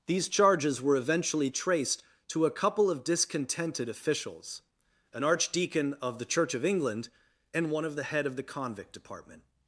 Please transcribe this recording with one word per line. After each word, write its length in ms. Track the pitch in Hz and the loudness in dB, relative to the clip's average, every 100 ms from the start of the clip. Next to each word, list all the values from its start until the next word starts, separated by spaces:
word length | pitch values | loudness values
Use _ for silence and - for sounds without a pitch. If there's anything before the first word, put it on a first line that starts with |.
| - | -2
These 200 | 185 - | -2 0
charges 540 | - 202 175 143 120 | 6 6 6 2 0
were 140 | 135 | 2
eventually 540 | 139 123 165 170 156 135 | 2 2 0 0 0 0
traced 540 | - 180 170 123 - _ _ - | 0 0 0 0 -4 _ _ -6
to 160 | 160 | 0
a 60 | 160 | 0
couple 380 | - 202 208 202 | 2 0 4 2
of 140 | 147 | 2
discontented 880 | 135 170 - 156 131 - 165 - 117 | 0 0 0 -2 -4 -4 -4 -4 -6
officials, 720 | 107 - 147 107 82 - - _ _ _ _ _ | -4 -2 -2 -4 -12 -14 -16 _ _ _ _ _
an 100 | 117 | -2
archdeacon 720 | 147 170 - 170 180 165 143 143 | 2 2 2 0 0 0 0 -2
of 180 | 127 113 | -4 -4
the 60 | |
Church 280 | 120 170 165 | -2 0 2
of 120 | 123 | 2
England, 440 | 156 196 135 107 117 _ _ _ _ | 2 2 0 -2 -8 _ _ _ _
and 160 | 160 160 | -2 0
one 160 | 151 | 0
of 120 | 160 | -2
the 80 | 147 | -4
head 240 | 131 151 143 | -2 0 0
of 80 | |
the 80 | 131 | -4
Convict 500 | 131 143 127 101 - | -8 -6 -6 -6 -12
Department. 500 | 95 - 92 80 80 _ _ | -18 -16 -16 -16 -20 _ _